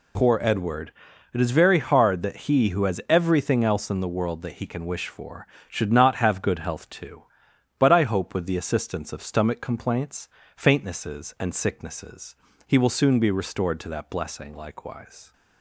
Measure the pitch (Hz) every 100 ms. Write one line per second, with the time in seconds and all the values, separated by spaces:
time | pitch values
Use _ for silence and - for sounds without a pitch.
0 | _ - 123 113 113 101 87 78 80 _
1 | - - _ 120 123 131 180 180 - 139
2 | 110 92 98 - - 143 107 90 98 92
3 | - 170 170 160 135 127 113 104 - 95
4 | 92 90 87 82 87 - 85 90 85 87
5 | - - 73 - - - _ - 104 120
6 | 127 - 113 98 98 87 87 78 - -
7 | - - _ _ _ _ _ _ 135 170
8 | 131 104 90 92 87 90 - 113 - 87
9 | 78 - - - 110 120 - 117 - 123
10 | 143 - - _ _ - 139 143 98 85
11 | 80 73 76 - 92 - 107 - 80 -
12 | - - - _ _ _ _ 135 123 -
13 | 139 127 110 95 95 - 92 80 92 78
14 | - 90 82 - 71 73 76 - - -
15 | - - - _ _ _